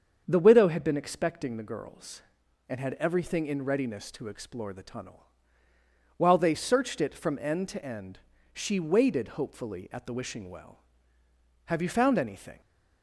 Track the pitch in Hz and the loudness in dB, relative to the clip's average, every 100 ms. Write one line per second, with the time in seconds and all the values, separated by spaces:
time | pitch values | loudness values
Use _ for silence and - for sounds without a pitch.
0 | _ _ - 175 190 233 190 160 151 143 | _ _ -2 8 10 10 8 2 -2 -2
1 | - - 165 - 135 113 107 107 101 - | -6 -4 -4 -4 -8 -8 -8 -10 -12 -16
2 | - - _ _ _ _ - 127 131 127 | -18 -18 _ _ _ _ -12 -8 -6 -2
3 | 165 175 160 170 147 143 135 139 127 101 | 0 0 -2 -4 -2 -4 -2 -2 -2 -6
4 | - - 110 98 - 123 104 95 - 117 | -14 -12 -12 -12 -12 -10 -8 -10 -14 -14
5 | 95 - _ _ _ _ _ _ _ _ | -16 -20 _ _ _ _ _ _ _ _
6 | _ _ 175 180 170 156 - 254 262 - | _ _ 6 6 4 0 2 2 2 -2
7 | 143 - 175 139 147 165 190 202 139 110 | -2 -2 -6 -4 -4 -4 -4 -8 -8 -10
8 | 95 92 _ _ _ - - 196 156 202 | -12 -16 _ _ _ -10 -2 -2 2 4
9 | 262 147 - - 135 - 117 90 98 123 | 4 0 -4 -6 -8 -6 -10 -10 -10 -12
10 | - 120 127 123 92 85 - - _ _ | -8 -8 -8 -10 -12 -16 -18 -20 _ _
11 | _ _ _ _ _ _ - 165 175 226 | _ _ _ _ _ _ -6 -2 0 2
12 | 269 220 117 95 - - _ _ _ _ | 4 2 0 -8 -18 -20 _ _ _ _